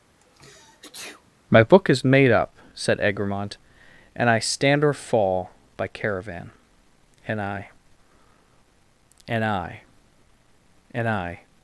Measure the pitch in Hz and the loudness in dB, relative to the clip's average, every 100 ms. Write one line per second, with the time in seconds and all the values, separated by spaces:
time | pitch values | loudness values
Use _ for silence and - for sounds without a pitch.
0 | _ _ _ _ - - - _ - - | _ _ _ _ -20 -20 -20 _ -20 -18
1 | - - _ _ _ 113 113 196 - 135 | -18 -20 _ _ _ 4 8 6 6 0
2 | 131 135 135 101 - - - - - 107 | 4 4 4 2 0 -8 -20 -8 -4 0
3 | 104 101 101 98 101 - _ _ - - | -2 -2 -6 -6 -8 -14 _ _ -20 -20
4 | _ - 120 113 - - 139 143 147 131 | _ -2 0 0 -2 -2 0 2 2 -2
5 | - 117 95 92 90 _ _ - 95 - | -2 0 0 -2 -6 _ _ -10 -10 -6
6 | 110 95 107 85 110 _ _ _ _ _ | -6 -6 -10 -16 -16 _ _ _ _ _
7 | _ _ - 107 101 101 - _ _ _ | _ _ -10 -8 -6 -10 -14 _ _ _
8 | _ _ _ _ _ _ _ _ _ _ | _ _ _ _ _ _ _ _ _ _
9 | _ _ - 113 110 98 82 - _ _ | _ _ -6 -4 -2 -4 -6 -14 _ _
10 | _ _ _ _ _ _ _ _ _ 123 | _ _ _ _ _ _ _ _ _ -6
11 | 117 107 87 85 _ _ | -4 -4 -6 -12 _ _